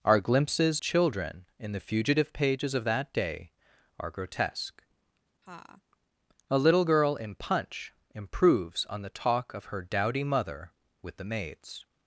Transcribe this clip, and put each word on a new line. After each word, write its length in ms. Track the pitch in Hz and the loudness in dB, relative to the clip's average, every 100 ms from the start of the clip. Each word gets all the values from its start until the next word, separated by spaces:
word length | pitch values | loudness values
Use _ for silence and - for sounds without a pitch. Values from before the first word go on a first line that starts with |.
Our 160 | - 107 | 6 4
glimpses 640 | 98 127 147 - 160 147 | 6 2 2 2 2 0
children 680 | - 170 170 104 78 90 90 _ | 0 2 2 0 -6 -8 -18 _
in 140 | 107 | -6
the 80 | 98 | -6
fugitive 520 | - 110 113 147 147 | 0 0 2 2 2
pages 400 | - 139 135 143 | 0 0 0 -2
of 120 | 131 | -2
that 280 | 113 117 143 | 0 -2 -2
day 380 | - 87 78 90 _ _ _ _ - | -2 -2 -6 -12 _ _ _ _ -10
are 120 | 85 | -8
grotesque. 760 | - 92 - 110 - - - _ _ _ _ _ _ - 175 - - _ _ _ _ _ _ _ | -6 -8 -2 -2 -2 -12 -14 _ _ _ _ _ _ -18 -18 -18 -20 _ _ _ _ _ _ _
A 80 | 135 | 2
little 300 | 147 180 165 | 4 4 4
girl 300 | 156 147 147 | 4 2 0
in 180 | 107 | -8
Punch 580 | 101 - 180 95 - - _ _ | -10 -2 -2 -2 -12 -14 _ _
improves 720 | 107 101 - 180 123 85 - - | -14 -10 4 4 4 0 -8 -6
on 160 | 104 | -8
the 80 | 98 | -8
talk 420 | - 123 120 - | -4 0 0 -2
of 140 | 104 - | -12 -8
her 160 | 101 | -8
dowdy 420 | 90 101 107 131 | -4 0 0 0
mother 480 | 143 135 90 71 87 _ _ _ | 0 0 -2 -8 -14 _ _ _
with 140 | 90 - | -14 -10
the 80 | |
maids. 600 | 95 110 82 - - - - _ | -6 -6 -6 -10 -16 -18 -18 _